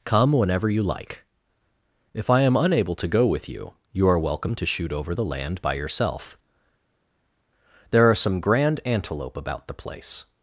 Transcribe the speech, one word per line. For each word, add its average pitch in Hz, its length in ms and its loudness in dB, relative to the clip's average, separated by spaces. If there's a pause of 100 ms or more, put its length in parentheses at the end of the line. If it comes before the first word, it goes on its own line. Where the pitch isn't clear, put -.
Come 120 260 4
whenever 101 380 2
you 107 120 0
like. - 420 -6 (880)
If 110 160 -4
I 127 120 4
am 131 160 4
unable 113 380 2
to - 120 -4
go 107 200 2
with 80 200 -2
you, 50 260 -12 (200)
you 92 160 4
are 87 100 4
welcome 78 360 -2
to - 100 -6
shoot 85 260 -4
over 76 220 -6
the 110 140 -2
land 71 360 -6
by 69 140 -2
yourself. 73 640 -4 (1500)
There 117 180 8
are 107 60 4
some 95 240 0
grand 139 440 2
antelope 82 540 -4
about 69 300 -8
the - 60 -12
place." - 520 -10 (160)